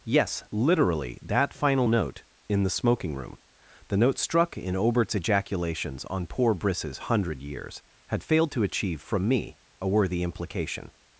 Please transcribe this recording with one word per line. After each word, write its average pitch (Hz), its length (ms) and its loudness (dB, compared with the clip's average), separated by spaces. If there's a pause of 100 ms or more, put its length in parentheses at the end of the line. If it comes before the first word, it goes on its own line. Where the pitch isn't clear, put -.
Yes, 117 480 0
literally, 107 680 2
that 110 320 0
final 135 340 2
note, 110 380 0 (240)
in 101 160 2
the 95 60 2
smoking 120 460 0
room, 65 220 -10 (520)
the 98 80 2
note 120 200 4
struck - 400 0
in 92 180 -2
Obert's 113 380 2
ejaculations 87 920 -2
on 90 220 -4
poor 117 280 2
Briss's 85 440 -2
hundred 87 460 -2
years, 71 400 -10 (260)
had 101 140 -4
failed 160 300 0
to 120 120 0
achieve 92 360 -2
from 98 280 -2
me 101 300 -2 (220)
a 95 80 -4
worthy 95 340 2
implication. 87 720 -4 (280)